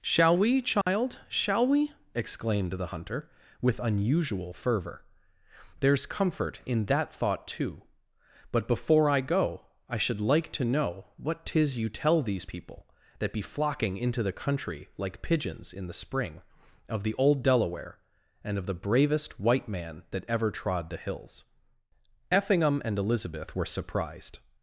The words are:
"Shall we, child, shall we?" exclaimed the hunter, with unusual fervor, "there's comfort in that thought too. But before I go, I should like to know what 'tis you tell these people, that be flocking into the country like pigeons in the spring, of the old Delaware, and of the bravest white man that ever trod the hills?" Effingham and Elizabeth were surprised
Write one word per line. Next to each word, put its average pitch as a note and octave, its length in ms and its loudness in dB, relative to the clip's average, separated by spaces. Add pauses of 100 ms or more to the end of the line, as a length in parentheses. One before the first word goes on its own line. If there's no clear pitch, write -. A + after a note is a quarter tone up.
"Shall E3 340 4
we, A#3 260 4
child, A3 580 0 (100)
shall G#3+ 360 2
we?" D4 260 4 (240)
exclaimed G#2 580 0
the F2+ 200 -4
hunter, G#2+ 400 -8 (300)
with B2 200 2
unusual G#2+ 720 0
fervor, G2 520 -2 (760)
"there's C#3 260 4
comfort E3 580 -2
in A2+ 200 0
that C#3+ 280 0
thought - 360 -2
too. F#2+ 340 -6 (680)
But A2+ 160 0
before D#3 400 4
I C#3 120 4
go, C3 460 0 (220)
I A#2 80 -4
should G#2+ 240 0
like C#3 320 2
to C3+ 120 -2
know A#2 420 0 (100)
what C#3+ 280 -6
'tis D3+ 320 2
you A2+ 120 0
tell D#3 340 2
these G2+ 220 -2
people, - 440 -12 (340)
that G#2+ 120 -2
be A2+ 80 -2
flocking B2+ 560 -2
into A#2+ 260 -2
the G2 120 0
country F2 640 -4
like F#2+ 240 -6
pigeons - 500 -2
in F#2+ 140 -8
the E2+ 140 -8
spring, F#2 420 -6 (480)
of G#2+ 120 -2
the G#2+ 120 -2
old C#3 280 2
Delaware, G#2 560 2 (460)
and G2+ 140 -2
of F#2 80 -4
the F#2+ 80 -2
bravest C#3 680 0
white A#2 280 2
man E2+ 420 -6
that F#2+ 180 -6
ever A2+ 220 0
trod F2+ 400 -4
the E2+ 80 -6
hills?" - 460 -8 (880)
Effingham E3+ 520 4
and G#2+ 140 -2
Elizabeth G2 580 -2
were F2 100 0
surprised - 720 -4 (220)